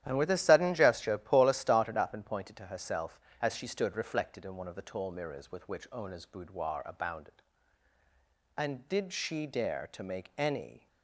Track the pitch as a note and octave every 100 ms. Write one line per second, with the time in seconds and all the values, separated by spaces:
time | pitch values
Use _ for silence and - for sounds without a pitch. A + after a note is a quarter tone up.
0 | - C3 D3+ F#3 - D#3 F3 E3 C#3 A#2
1 | - G#2 - C3+ C3 C3 - A2+ A2+ A2
2 | F#2 G#2+ G2 G2+ F#2+ A2 F#2+ F#2 - F#2
3 | E2 - _ - A#2 - - - A2 G2+
4 | - A#2 - - F#2+ F#2 F2+ F2 - G#2+
5 | F#2+ F2+ E2+ C#2 C#2+ F2+ - F#2 - B2
6 | G2+ F2 - F#2+ E2+ F#2 D#2 D2+ - F2
7 | F2 D#2+ D2 _ _ _ _ _ _ _
8 | _ _ _ _ _ - D3 C3 B2+ G3
9 | F#3+ - - D#3 D3+ C3 G2+ C#2+ D2+ -
10 | F#2+ F#2 - - D3 C3+ C2 A#1 _ _